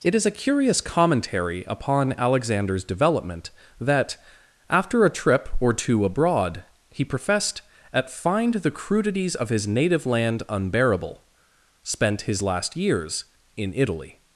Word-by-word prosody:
It 175 - +3
is 225 -1 +3
a 210 - +4
curious 240 +1 +2
commentary 110 - +1
upon 140 -1 0
Alexander's 115 -7 0
development 90 -2 -1 0.3
that, 140 -3 +1 0.5
after 195 +6 +4
a 175 - +5
trip 130 -1 +2
or 120 -2 +3
two 110 -2 +1
abroad, 100 - +1 0.3
he 140 - -4
professed 205 +11 0 0.3
at 130 0 0
find 210 - 0
the 170 -8 0
crudities 195 -2 -1
of 120 - -4
his 110 -3 0
native 155 +9 +2
land 115 -2 0
unbearable, 105 +5 0 0.6
spent 105 -1 0
his 105 -1 -2
last 95 - -2
years 160 - -1 0.3
in 100 -3 -5
Italy. 130 -12 -3
130 Hz, 135 wpm, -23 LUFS, -, 0.6 s, a